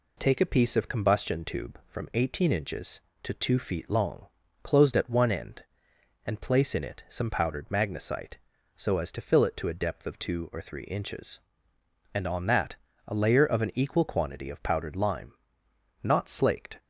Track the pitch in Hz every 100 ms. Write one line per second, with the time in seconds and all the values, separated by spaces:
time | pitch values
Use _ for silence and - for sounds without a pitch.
0 | _ _ 135 135 - 131 120 120 - 117
1 | 101 101 - 82 82 - - - _ -
2 | 78 117 127 - 175 90 69 - - -
3 | _ _ - - - 123 - 85 - 107
4 | 92 50 - _ _ _ - 143 147 110
5 | - 120 123 87 55 - - _ _ _
6 | _ _ - 107 - 127 139 87 65 -
7 | - - 117 - 82 78 - 101 104 76
8 | - - - - _ _ _ _ - 92
9 | 85 - - 156 110 - 87 82 85 -
10 | - - - 85 82 82 - 71 - 101
11 | 101 - - - _ _ _ _ _ _
12 | _ 101 90 90 92 117 76 - _ _
13 | - 107 107 123 151 110 110 - 139 170
14 | 160 - 73 69 69 73 - 80 78 82
15 | 104 80 67 _ _ _ _ _ _ _
16 | 98 156 - - 123 - - -